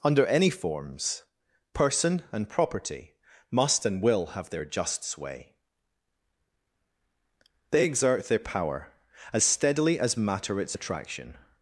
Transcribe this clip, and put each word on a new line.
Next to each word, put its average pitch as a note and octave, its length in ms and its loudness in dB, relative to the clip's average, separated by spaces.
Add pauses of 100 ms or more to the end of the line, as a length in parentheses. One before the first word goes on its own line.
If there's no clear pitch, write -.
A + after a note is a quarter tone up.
Under C#3+ 220 6
any D#3+ 240 4
forms, C#2+ 720 -6 (500)
person E3 580 2
and G#2+ 180 -4
property - 640 -4 (380)
must C3 340 2
and F#2+ 160 0
will G#2 260 2
have - 220 -10
their D#2 160 -6
just - 380 -4
sway. C2+ 520 -10 (2250)
They D#3+ 140 4
exert C3 440 2
their A2 100 4
power, D#2 540 -4 (400)
as A2 100 2
steadily D#3 560 2
as B2 160 0
matter G2+ 460 -2
its - 140 -6
attraction. C#2 640 -10 (260)